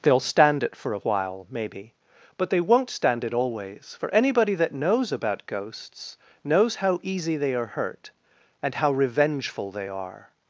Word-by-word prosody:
They'll 125 - +6
stand 145 +2 +5
it - - -2
for - - -5
a 100 - -4
while, 95 -2 -3
maybe, 110 -1 -8 0.4
but 185 -1 -2
they 185 -2 +3
won't 240 +7 +4
stand 120 0 0
it 115 - -4
always, 110 -5 -4
for - - -5
anybody 230 -3 +4
that 165 -2 0
knows 205 - +1
about 105 -3 -3
ghosts 100 +2 -9 0.3
knows 205 +10 +3
how 190 -2 0
easy 175 -4 -2
they 140 -3 -1
are 120 -1 -2
hurt, - - -6 0.5
and - - -2
how 150 -2 +2
revengeful 135 -5 0
they 100 -1 -7
are. 95 -1 -10
135 Hz, 170 wpm, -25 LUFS, -, 0.5 s, They'll